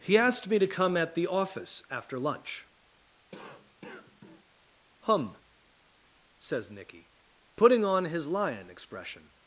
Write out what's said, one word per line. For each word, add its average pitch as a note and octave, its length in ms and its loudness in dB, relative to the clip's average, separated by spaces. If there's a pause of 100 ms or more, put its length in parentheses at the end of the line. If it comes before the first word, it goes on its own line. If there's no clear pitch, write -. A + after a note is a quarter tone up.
"He G3 140 4
asked A#3+ 300 4
me G#3+ 100 2
to F#3+ 80 6
come F#3 320 2
at E3 160 0
the E3+ 140 0
office F#3 640 -4
after B2+ 260 -8
lunch." - 500 -6 (2250)
"Hum!" D3 360 0 (1000)
says G#2+ 320 -6
Nicky, F2+ 400 -18 (440)
putting A3+ 300 6
on F#3+ 200 2
his D#3+ 200 -4
lion D3 440 -4
expression. E2+ 600 -14 (160)